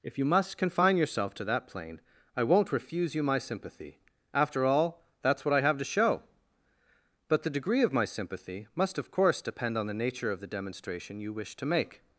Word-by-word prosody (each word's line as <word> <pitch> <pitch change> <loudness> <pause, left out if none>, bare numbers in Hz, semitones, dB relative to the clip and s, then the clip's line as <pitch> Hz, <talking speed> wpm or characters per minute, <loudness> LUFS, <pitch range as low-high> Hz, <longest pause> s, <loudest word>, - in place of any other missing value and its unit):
If - - -11
you 135 - +1
must 190 +5 +3
confine 185 +1 +4
yourself 115 - 0
to - - -7
that - - -1
plane 80 -1 -11 0.3
I 125 - +1
won't 185 - +5
refuse 150 +5 -2
you 155 -1 -1
my 135 -1 +2
sympathy. 120 -6 -10 0.3
After 140 -2 +2
all 165 +5 +2 0.2
that's 135 +3 +1
what 145 - +3
I 140 - +6
have 150 +1 +4
to 140 - -3
show! - - +2 1.0
But 155 - +2
the 160 - -1
degree 190 - +1
of 235 - +3
my 115 - +3
sympathy 95 +2 -8
must 190 +2 0
of - - -5
course 185 -3 +4
depend 120 -3 -4
on 110 -1 -1
the 105 - -5
nature 120 +3 -2
of 100 - -6
the 100 - -10
demonstration 100 0 -8
you 105 +1 -6
wish 105 -2 -8
to - - -7
make." - - -1
140 Hz, 205 wpm, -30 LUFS, 110-170 Hz, 1.0 s, I